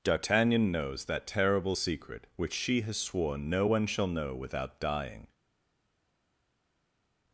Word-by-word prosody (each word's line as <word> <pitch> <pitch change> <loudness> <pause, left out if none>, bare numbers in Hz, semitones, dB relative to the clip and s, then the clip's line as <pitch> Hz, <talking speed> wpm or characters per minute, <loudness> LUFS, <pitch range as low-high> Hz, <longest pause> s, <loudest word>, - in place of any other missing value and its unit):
D'Artagnan 115 -1 +4
knows 70 -5 -3
that - - -4
terrible 95 -1 +2
secret - - -4
which - - -4
she 125 -1 +1
has 110 -1 -4
sworn 75 -5 -2
no 95 +4 +2
one 110 +1 +3
shall 100 -2 0
know 75 -6 -3
without 65 +1 -7
dying. 75 -4 -4
95 Hz, 125 wpm, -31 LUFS, 75-105 Hz, -, D'Artagnan